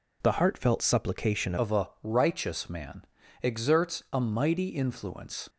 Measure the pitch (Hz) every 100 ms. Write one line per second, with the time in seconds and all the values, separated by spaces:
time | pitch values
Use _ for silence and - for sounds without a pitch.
0 | _ _ 113 - 185 - 123 - - 120
1 | - - 113 104 95 90 110 107 95 _
2 | 107 117 156 165 92 80 - 85 73 -
3 | - _ - - 127 113 117 160 175 -
4 | _ 131 117 107 151 165 185 156 131 -
5 | 95 - - - -